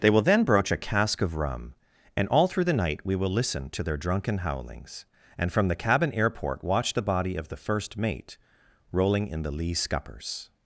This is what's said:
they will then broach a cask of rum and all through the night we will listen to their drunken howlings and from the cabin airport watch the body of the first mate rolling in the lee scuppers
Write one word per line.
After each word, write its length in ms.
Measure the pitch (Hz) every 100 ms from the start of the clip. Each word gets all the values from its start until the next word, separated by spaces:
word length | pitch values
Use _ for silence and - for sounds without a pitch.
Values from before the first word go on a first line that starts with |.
they 80 | 107
will 140 | 110
then 200 | 110 214
broach 280 | 220 101 98
a 60 | 82
cask 440 | - 104 107 -
of 140 | 92
rum 400 | 80 73 60 60 - _ _ _ -
and 100 | 101
all 180 | 135 180
through 160 | 190
the 100 | 175
night 280 | 139 85 71
we 120 | 95
will 140 | 95 95
listen 400 | 101 127 71 67
to 140 | -
their 140 | 80 76
drunken 420 | 90 95 104 101
howlings 680 | 85 67 60 58 - - - _ _ -
and 160 | 87
from 140 | - 95
the 80 |
cabin 360 | 85 113 131 156
airport 500 | 107 110 - 71 67
watch 300 | 87 101 120
the 100 | -
body 320 | 101 92 92
of 140 | 87 76
the 80 | -
first 400 | - 107 - 101
mate 400 | 110 78 - - _ _ _ _ _
rolling 360 | 87 95 104 104
in 160 | 80
the 80 | 76
lee 240 | 73 85
scuppers 760 | 85 - 73 - 52 - - - _